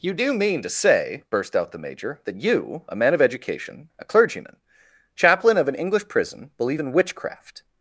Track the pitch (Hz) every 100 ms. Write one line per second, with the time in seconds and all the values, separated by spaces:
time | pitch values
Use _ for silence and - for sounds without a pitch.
0 | 175 190 262 240 202 165 92 - 208 104
1 | 73 120 _ 104 95 92 85 85 73 67
2 | 110 147 - 95 127 123 73 160 - 101
3 | 120 160 131 123 - 76 - - 147 -
4 | - 214 226 - - _ _ _ _ _
5 | _ - 175 185 226 202 139 131 175 208
6 | 202 113 85 - 131 _ 120 151 139 143
7 | 180 - - - - - _ _